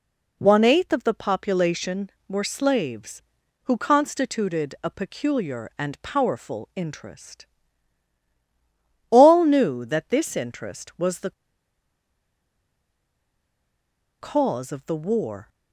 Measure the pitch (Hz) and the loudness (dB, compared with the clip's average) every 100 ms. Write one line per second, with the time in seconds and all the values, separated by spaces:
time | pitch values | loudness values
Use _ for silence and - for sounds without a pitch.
0 | _ _ _ _ 196 208 226 320 - 285 | _ _ _ _ 4 6 6 4 2 -2
1 | 233 214 - 190 - 185 175 175 - 185 | -2 -4 -4 -2 -2 0 0 -2 -6 -6
2 | 196 _ _ 196 202 - 277 262 147 110 | -8 _ _ -6 -6 -2 0 0 -4 -10
3 | - - _ _ _ _ - 240 - 294 | -16 -20 _ _ _ _ -4 -4 2 2
4 | 294 - 269 - 196 160 143 - 170 - | 2 -6 -6 -4 -4 -4 -6 -8 -10 -8
5 | 196 - 294 277 165 123 110 - 143 - | -12 -6 -4 -2 -4 -8 -10 -8 -8 -8
6 | - 285 240 123 - 110 107 - 160 - | -6 -2 0 -2 -8 -10 -8 -10 -10 -10
7 | 104 76 - - - _ _ _ _ _ | -18 -20 -20 -20 -20 _ _ _ _ _
8 | _ _ _ _ _ _ _ _ _ _ | _ _ _ _ _ _ _ _ _ _
9 | _ 233 302 339 320 285 196 123 120 156 | _ 8 10 8 4 4 2 -2 -4 -4
10 | _ 254 320 - 120 - 107 - - - | _ -4 -2 -6 -8 -10 -12 -12 -18 -4
11 | 180 175 190 _ _ _ _ _ _ _ | -4 -4 -10 _ _ _ _ _ _ _
12 | _ _ _ _ _ _ _ _ _ _ | _ _ _ _ _ _ _ _ _ _
13 | _ _ _ _ _ _ _ _ _ _ | _ _ _ _ _ _ _ _ _ _
14 | _ _ - 294 262 127 127 139 - 156 | _ _ -4 0 0 -2 -6 -12 -8 -6
15 | 165 226 131 101 - _ _ | -2 -4 -4 -10 -14 _ _